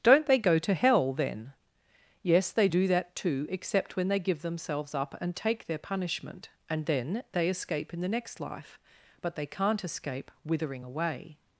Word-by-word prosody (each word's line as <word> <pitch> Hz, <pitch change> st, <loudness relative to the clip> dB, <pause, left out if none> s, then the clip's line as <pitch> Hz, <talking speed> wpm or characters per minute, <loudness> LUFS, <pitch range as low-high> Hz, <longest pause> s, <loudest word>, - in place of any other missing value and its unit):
"Don't 270 Hz, +6 st, +9 dB
they 265 Hz, -2 st, +6 dB
go 180 Hz, -7 st, +5 dB
to 160 Hz, +5 st, +1 dB
hell, 205 Hz, -, +5 dB
then?" 120 Hz, 0 st, -3 dB, 0.7 s
"Yes, 180 Hz, +1 st, +5 dB
they 215 Hz, -3 st, +5 dB
do 190 Hz, 0 st, +3 dB
that 180 Hz, -1 st, +1 dB
too, 150 Hz, -6 st, -1 dB
except 190 Hz, +1 st, -1 dB
when 185 Hz, 0 st, +1 dB
they 200 Hz, 0 st, +3 dB
give 180 Hz, -5 st, -1 dB
themselves 155 Hz, -3 st, -4 dB
up 140 Hz, 0 st, -2 dB
and 175 Hz, 0 st, -3 dB
take 225 Hz, +3 st, -1 dB
their 160 Hz, -2 st, -3 dB
punishment, 185 Hz, 0 st, -5 dB, 0.2 s
and 155 Hz, -1 st, -2 dB
then 160 Hz, -, 0 dB
they 175 Hz, 0 st, +2 dB
escape 175 Hz, -4 st, -3 dB
in 170 Hz, -, -6 dB
the 180 Hz, -, -1 dB
next 230 Hz, +3 st, -3 dB
life; -, -, -9 dB, 0.4 s
but 175 Hz, -1 st, -3 dB
they 150 Hz, -2 st, -5 dB
can't 200 Hz, +4 st, 0 dB
escape 140 Hz, -5 st, -6 dB
withering 150 Hz, -5 st, -3 dB
away." 155 Hz, +3 st, -4 dB
175 Hz, 180 wpm, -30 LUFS, 150-195 Hz, 0.7 s, Don't